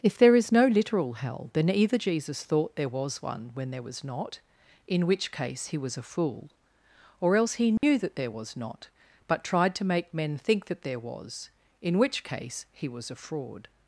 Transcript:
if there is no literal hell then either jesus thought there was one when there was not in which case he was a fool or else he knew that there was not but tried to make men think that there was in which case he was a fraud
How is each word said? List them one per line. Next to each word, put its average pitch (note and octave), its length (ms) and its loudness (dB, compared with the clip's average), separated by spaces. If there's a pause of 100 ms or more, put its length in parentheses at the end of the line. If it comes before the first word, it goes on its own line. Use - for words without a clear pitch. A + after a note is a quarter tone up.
if G#3+ 140 4
there A#3+ 180 10
is A#3 160 4
no A#3 140 8
literal G#3 480 2
hell B2 400 -8
then D#3 160 4
either G#3 280 4
jesus D#3+ 460 -4
thought D#3 320 0
there C#3+ 140 -2
was C3 320 -6
one A#2+ 320 -8
when C3 160 -8
there B2+ 140 -8
was B2 200 -12
not C3+ 360 -8 (480)
in F3+ 180 2
which F#3+ 260 0
case B2+ 360 -6
he D#3+ 100 -6
was C3+ 180 -6
a C3+ 60 -8
fool D3 480 -4 (720)
or F3+ 160 4
else A3+ 180 2
he A#3 160 2
knew C4+ 300 4
that - 160 -6
there B2 160 -4
was A2+ 260 -10
not A2+ 320 -10 (400)
but D#3+ 160 0
tried F#3 320 2
to G3+ 100 -4
make F3 280 0
men D3+ 240 -2
think G#3 300 0
that - 160 -6
there B2+ 180 -6
was - 500 -12 (300)
in F3 180 0
which C#4 240 2
case - 480 -8
he - 160 -8
was A#2+ 240 -10
a - 60 -10
fraud C3 500 -10 (200)